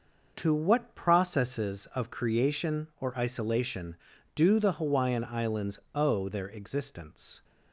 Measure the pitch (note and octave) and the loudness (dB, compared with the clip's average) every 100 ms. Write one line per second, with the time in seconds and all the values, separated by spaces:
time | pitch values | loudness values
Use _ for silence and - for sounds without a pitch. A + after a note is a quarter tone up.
0 | _ _ _ - D#3+ D3+ D#3+ A#3+ - - | _ _ _ -2 0 2 4 2 0 -4
1 | - F3 F#3 C#3 B2 A#2 G#2 G2 - C3 | 4 4 4 0 0 0 -2 -4 -6 -6
2 | A#2 - A#2+ A2+ C3+ D3 D#3+ D3+ D#3 _ | -6 -2 0 2 2 0 -2 -4 -6 _
3 | C3 B2 B2 - A2 A#2 B2 F#2+ E2+ E2 | -6 -2 -2 -2 0 0 -2 -6 -8 -12
4 | - - _ - E3+ A3 G3+ E3 D3+ C#3 | -20 -20 _ 2 4 4 2 0 0 2
5 | B2+ A#2+ A#2 A#2 A#2 G#2+ G2+ - _ D3 | 2 0 -2 -2 -2 0 -2 -6 _ 0
6 | D3 G#2+ F#2+ G2+ F#2+ G#2+ G2+ C#3 - - | 2 2 0 -4 -6 -10 -6 -4 -4 -10
7 | D#2 - - - _ _ _ | -16 -10 -10 -10 _ _ _